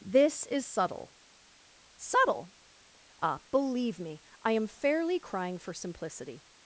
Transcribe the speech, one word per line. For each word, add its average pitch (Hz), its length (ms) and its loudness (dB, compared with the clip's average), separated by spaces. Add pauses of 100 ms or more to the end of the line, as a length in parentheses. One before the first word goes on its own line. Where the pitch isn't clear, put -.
This 269 440 4
is 277 180 -4
subtle."" - 480 -4 (800)
Subtle! - 540 2 (720)
Ah, 156 200 0 (100)
believe 247 480 2
me, 156 220 -8 (200)
I 226 120 2
am 220 120 2
fairly 330 540 0
crying 180 400 -4
for 175 140 -10
simplicity. 160 680 -10 (220)